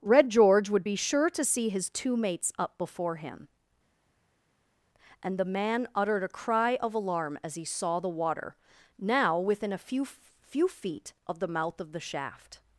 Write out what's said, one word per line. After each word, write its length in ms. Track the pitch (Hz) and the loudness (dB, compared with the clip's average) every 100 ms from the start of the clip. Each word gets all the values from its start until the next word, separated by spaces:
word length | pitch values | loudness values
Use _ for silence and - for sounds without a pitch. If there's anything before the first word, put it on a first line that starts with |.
Red 260 | 202 262 262 | 8 6 8
George 380 | 220 202 202 202 | 8 8 8 4
would 160 | 208 | 0
be 140 | 208 202 | 0 -4
sure 340 | - 285 320 | 0 2 2
to 120 | - | 0
see 240 | 269 247 226 | -2 0 0
his 220 | 190 180 | -2 -4
two 260 | - 262 240 | -6 -2 0
mates 380 | 214 170 - - | -2 -4 -6 -4
up 200 | 180 - | -6 -4
before 400 | 175 - 175 165 | -8 -4 -6 -4
him, 320 | 151 85 147 _ _ _ _ _ _ _ _ _ _ _ _ _ _ _ - - | -10 -14 -20 _ _ _ _ _ _ _ _ _ _ _ _ _ _ _ -20 -10
and 160 | 180 185 | -6 -2
the 60 | 185 | -2
man 420 | 196 208 233 247 - | 0 0 -2 -2 -2
uttered 260 | 202 208 | 0 0
a 60 | 185 | -2
cry 500 | - - 226 233 247 | -6 -2 2 2 0
of 120 | 226 | -2
alarm 460 | 220 190 170 156 147 | -2 -2 -2 -4 -6
as 140 | 165 156 | -10 -10
he 100 | 160 | -10
saw 340 | - 180 175 | -6 -2 -2
the 80 | 180 | -2
water, 480 | 165 165 156 - - _ - _ - | -2 -2 -2 -8 -16 _ -20 _ -8
now 400 | 202 262 208 170 | 0 4 4 2
within 320 | 190 202 214 | 0 0 -2
a 60 | 190 | -6
few 280 | - 262 269 | -4 -4 -4
few 640 | - _ _ _ 269 370 | -10 _ _ _ 0 0
feet 460 | - 190 143 - _ - | 0 -8 -8 -14 _ -10
of 140 | 170 | -6
the 80 | 175 | -4
mouth 320 | 165 165 - | -2 -4 -6
of 140 | 160 | -10
the 60 | 160 | -10
shaft. 600 | - 151 135 - - - _ | -8 -8 -8 -12 -20 -20 _